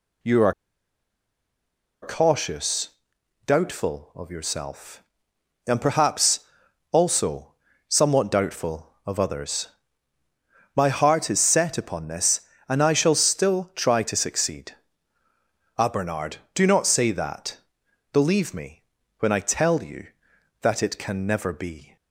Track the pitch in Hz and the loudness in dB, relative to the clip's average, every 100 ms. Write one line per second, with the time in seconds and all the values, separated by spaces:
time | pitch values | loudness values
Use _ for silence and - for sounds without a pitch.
0 | _ _ 117 120 104 - _ _ _ _ | _ _ 2 4 4 2 _ _ _ _
1 | _ _ _ _ _ _ _ _ _ _ | _ _ _ _ _ _ _ _ _ _
2 | - - 165 147 - 76 - - - _ | -14 2 4 4 -2 -6 -4 -4 -6 _
3 | _ _ _ _ - 147 175 - 87 73 | _ _ _ _ 2 2 2 -4 -4 -4
4 | - - 87 87 76 80 71 67 - - | -14 -16 -12 -8 -6 -6 -8 -12 -20 -20
5 | _ _ _ _ _ _ - 120 147 156 | _ _ _ _ _ _ -2 0 0 2
6 | 147 - - - _ _ _ _ _ 156 | 2 2 0 0 _ _ _ _ _ 2
7 | 175 - 90 69 - _ _ _ _ - | 2 0 -2 -4 -14 _ _ _ _ 2
8 | 147 135 104 101 98 - 82 76 - _ | 4 4 2 0 0 -4 -6 -8 -14 _
9 | - 98 95 71 71 - - _ _ _ | -6 -2 -2 -4 -6 -8 -8 _ _ _
10 | _ _ _ _ _ _ _ - 143 127 | _ _ _ _ _ _ _ 0 0 4
11 | 147 160 - 98 - 160 170 - - 85 | 2 2 0 0 2 2 0 -4 -6 -10
12 | 80 82 - - _ _ - 131 156 151 | -8 -2 0 -2 _ _ -4 2 2 4
13 | 170 147 - - 190 185 180 - - 117 | 2 4 2 2 0 0 -4 -2 2 2
14 | 107 101 - - - 73 - - _ _ | 0 -4 -4 -4 -4 -6 -16 -20 _ _
15 | _ _ _ _ _ _ _ - 117 104 | _ _ _ _ _ _ _ -2 -2 -2
16 | 90 80 78 - _ - 190 196 - - | -4 -6 -8 -10 _ 0 4 4 2 2
17 | 120 87 76 - - - _ _ _ _ | 0 0 -6 -8 -14 -14 _ _ _ _
18 | _ 143 143 202 175 85 73 - _ _ | _ 2 2 0 -2 -8 -12 -18 _ _
19 | _ _ 110 104 - - 165 165 82 67 | _ _ 0 0 -2 0 2 0 -4 -14
20 | - _ _ _ _ _ 117 107 107 - | -16 _ _ _ _ _ 0 0 -2 -4
21 | - 95 98 107 92 78 90 78 69 _ | -6 -4 -2 -2 -2 -6 -10 -10 -20 _
22 | _ | _